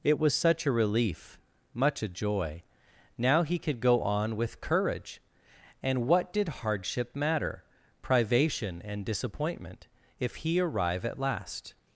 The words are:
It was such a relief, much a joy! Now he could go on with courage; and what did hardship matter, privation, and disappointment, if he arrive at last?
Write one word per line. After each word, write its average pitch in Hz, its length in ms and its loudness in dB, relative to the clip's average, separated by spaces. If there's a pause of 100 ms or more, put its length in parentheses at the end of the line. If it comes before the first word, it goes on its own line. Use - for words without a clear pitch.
It 151 160 4
was 151 140 2
such - 320 2
a 143 60 2
relief, 110 680 0 (340)
much 139 280 0
a 107 60 -2
joy! 90 560 -2 (540)
Now 135 260 2
he 160 160 -2
could 135 200 -2
go 123 220 4
on 104 340 0
with 113 260 -4
courage; 156 600 -2 (640)
and 131 240 2
what 175 260 2
did 208 160 0
hardship 110 680 -2
matter, 147 480 -2 (380)
privation, 120 840 2
and 104 220 -4
disappointment, 110 800 -6 (320)
if - 180 -2
he 170 220 0
arrive 98 460 0
at - 140 -4
last? - 560 -6 (200)